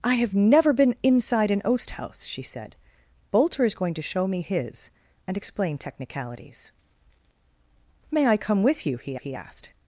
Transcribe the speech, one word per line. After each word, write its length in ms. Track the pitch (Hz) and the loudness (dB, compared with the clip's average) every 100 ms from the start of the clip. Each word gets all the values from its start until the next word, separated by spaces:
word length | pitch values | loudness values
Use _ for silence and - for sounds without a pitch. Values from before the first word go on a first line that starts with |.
"I 120 | 240 | 0
have 180 | 247 233 | 0 0
never 400 | 196 208 294 311 | 4 6 6 6
been 220 | 254 269 240 | 4 4 4
inside 480 | 269 254 - 226 208 | 2 4 2 0 2
an 100 | 202 | 0
oast 280 | 208 247 - | 0 -2 -2
house," 340 | - - - | -8 -10 -10
she 160 | - - | -12 -8
said; 340 | 131 120 107 - _ _ _ _ _ | -8 -8 -12 -18 _ _ _ _ _
"Bolter 320 | 208 330 - | 2 2 2
is 100 | 233 | 0
going 180 | - 180 | 0 -2
to 80 | 165 | -2
show 260 | - 185 190 | -4 -2 -2
me 140 | 185 | -2
his, 480 | 165 185 120 - - _ _ _ - | -2 -4 -4 -10 -18 _ _ _ -8
and 100 | 185 | -8
explain 400 | - - 185 147 | -6 -4 -4 -4
technicalities." 960 | 139 - 131 143 123 120 143 120 - _ _ _ _ _ _ _ _ _ _ _ _ _ _ | -10 -12 -10 -8 -10 -12 -16 -16 -16 _ _ _ _ _ _ _ _ _ _ _ _ _ _
"May 180 | 302 269 | 0 2
I 100 | 208 | 2
come 260 | - 202 | 2 2
with 220 | 214 311 | 2 2
you?" 120 | - 123 | -4 -6
he 180 | - 131 | -8 -10
he 180 | 139 | -8
asked. 380 | 127 - - - _ | -10 -12 -14 -16 _